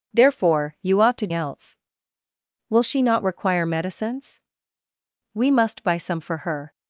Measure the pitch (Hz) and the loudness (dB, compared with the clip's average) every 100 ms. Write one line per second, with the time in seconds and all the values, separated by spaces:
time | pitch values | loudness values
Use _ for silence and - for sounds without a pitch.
0 | _ 220 262 - 175 151 151 _ 180 190 | _ 4 4 4 2 2 -2 _ 0 2
1 | 226 247 190 170 147 - - _ _ _ | 2 2 -4 -4 -4 -8 -16 _ _ _
2 | _ _ _ _ _ _ _ 220 247 277 | _ _ _ _ _ _ _ 0 2 0
3 | 247 226 190 - 190 180 165 160 185 - | 2 2 -2 -2 -2 0 0 -2 -4 -6
4 | 214 262 - - _ _ _ _ _ _ | -6 -6 -12 -20 _ _ _ _ _ _
5 | _ _ _ 202 262 269 226 - - 170 | _ _ _ -2 2 2 0 -2 -4 -4
6 | - 165 - 160 175 151 147 _ | -4 -6 -6 -8 -6 -8 -10 _